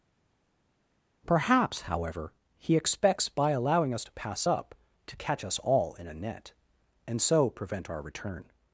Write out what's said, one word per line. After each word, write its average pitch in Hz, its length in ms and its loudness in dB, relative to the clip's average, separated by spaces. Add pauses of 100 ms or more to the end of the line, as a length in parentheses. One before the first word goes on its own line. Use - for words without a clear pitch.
(1300)
"Perhaps, 202 560 4
however, 82 520 -4 (240)
he - 180 2
expects - 540 2
by 147 220 0
allowing 139 420 2
us 113 100 -2
to - 100 -14
pass - 360 -4
up, - 280 0 (320)
to - 120 -16
catch - 260 -4
us 98 140 -4
all 120 380 0
in 85 120 -12
a 78 60 -10
net, 98 400 -10 (520)
and 117 140 -4
so 147 300 4
prevent 95 400 -8
our 78 100 -6
return. 82 500 -10 (240)